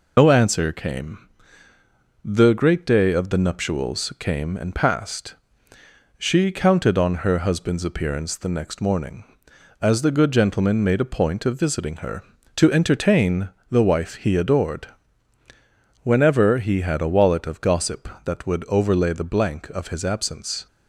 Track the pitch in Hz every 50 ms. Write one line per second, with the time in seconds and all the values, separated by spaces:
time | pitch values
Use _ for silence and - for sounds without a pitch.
0 | _ _ _ 127 - 156 139 123 117 101 - - 82 78 78 - - 82 67 65
1 | 69 76 107 - _ _ _ _ _ _ _ _ _ _ _ _ _ _ _ _
2 | _ _ _ _ _ 107 101 110 117 117 113 110 139 156 175 170 - - 120 107
3 | 95 95 87 87 90 95 95 92 92 90 85 - - - 82 69 67 62 65 -
4 | - - - _ - - 82 71 73 80 92 - - 90 90 - - - 87 -
5 | 107 - - - _ - - _ _ _ _ _ _ _ - - - - _ _
6 | _ _ _ _ - - - 175 190 190 185 - - 185 190 180 - 117 92 95
7 | 87 90 90 82 - 101 90 85 85 98 90 82 - - 87 85 90 85 - -
8 | 80 73 71 73 80 82 - - - 92 87 80 80 - - - 101 98 98 87
9 | 71 65 - - - _ _ _ _ _ - _ _ _ _ _ - 107 113 117
10 | 143 156 139 147 156 151 131 120 107 101 - 98 95 98 104 110 107 92 92 98
11 | 127 - - - 92 80 87 101 - 127 120 131 170 151 - - 85 76 80 -
12 | - 62 55 65 - _ _ _ _ _ _ - 160 156 - 160 170 - 151 -
13 | - 202 208 165 104 90 90 90 98 95 _ _ _ _ 123 120 113 95 85 82
14 | 82 - - - - 107 95 87 87 117 139 143 101 78 76 82 - - - _
15 | _ _ _ _ _ _ _ _ _ - _ _ _ _ _ _ _ _ _ _
16 | _ 123 117 123 139 156 147 131 104 101 120 131 101 107 98 95 87 90 78 76
17 | 80 80 87 98 101 92 85 82 - 80 76 - - 101 87 85 - - - -
18 | _ - - - _ - 87 - - 95 90 85 - - 101 101 104 104 95 90
19 | 87 85 85 80 85 87 98 104 110 90 73 76 - - - 92 85 - 90 78
20 | 82 92 104 110 - - 80 - - - - - - _ _ _ _